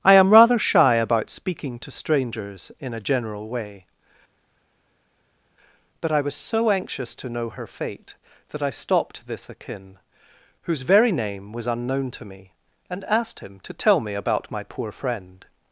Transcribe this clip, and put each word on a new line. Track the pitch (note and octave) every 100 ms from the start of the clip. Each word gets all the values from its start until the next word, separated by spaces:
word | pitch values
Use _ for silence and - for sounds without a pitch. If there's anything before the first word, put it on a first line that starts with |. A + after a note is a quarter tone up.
I | F#3
am | G3 F#3+
rather | G#3+ A#3 A#3+
shy | - F#3 C#3
about | A#2 A2 A#2 -
speaking | - - E3+ C#3 A#2+
to | -
strangers | - - D3+ B2 A2 G2+ F#2+ - -
in | C3+
a | A2+
general | G#2+ C3 A2+ G#2 A2
way; | A#2+ G#2 G2+ _ _ _ _ _ _ _ _ _ _ _ _ _ _ _ _ _ _ _ _ _ _
but | D#3+
I | D3+
was | C#3
so | - - A3+ A#3
anxious | G3 - - A#2+
to | - B2+
know | A#2+ A#2
her | A#2
fate | A2 - C#3 G2+ - - _ _ _
that | C#3
I | C#3+
stopped | - - F3+ - - A#2
this | A2 -
akin, | A2+ - G#2 F#2+ F#2+ _ _ _ _ _ _
whose | - D3+
very | C3 G3+ A#3+
name | D#3+ G#2+ G2 G2+
was | A#2 A2+
unknown | A#2 A#2+ C3+ C3
to | -
me, | G#2 F#2+ F#2+ _ _ _ _
and | F3+
asked | - A3 A#3 -
him | G2 G2
to | -
tell | - A3 F3+
me | G#2+
about | G2+ A2 G#2+ -
my | A2
poor | G#2 - A2+
friend. | - C3 A2+ F#2 F#2 - _ _